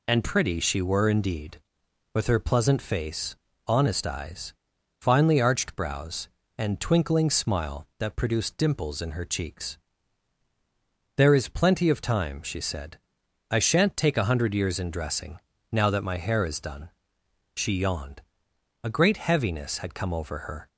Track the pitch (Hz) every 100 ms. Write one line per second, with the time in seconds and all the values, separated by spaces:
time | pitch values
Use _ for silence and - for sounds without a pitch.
0 | - 117 - 202 143 85 - 98 90 98
1 | 107 107 98 82 76 - _ _ _ _
2 | _ 110 - 117 - 120 117 139 - 90
3 | 78 - - - _ _ - 117 139 92
4 | 80 69 71 - - _ _ _ _ _
5 | - 131 160 151 120 131 - - 80 71
6 | 80 - - _ _ - 107 98 - 170
7 | 156 160 160 - - 95 76 69 - _
8 | 107 - 110 113 - - 151 147 76 76
9 | 85 78 87 - 80 - - - _ _
10 | _ _ _ _ _ _ _ _ _ _
11 | _ - 143 143 - - 175 185 175 143
12 | - 110 78 69 - - - 76 71 -
13 | _ _ _ _ _ 110 - 165 196 -
14 | 156 123 101 123 113 101 98 90 87 85
15 | 78 - 78 80 _ _ _ 110 104 98
16 | 98 90 85 113 85 76 78 69 80 _
17 | _ _ _ _ _ - - 95 95 87
18 | 69 - _ _ _ _ _ _ 117 -
19 | 185 - - 170 117 78 71 - 90 -
20 | 95 82 78 76 - 78 -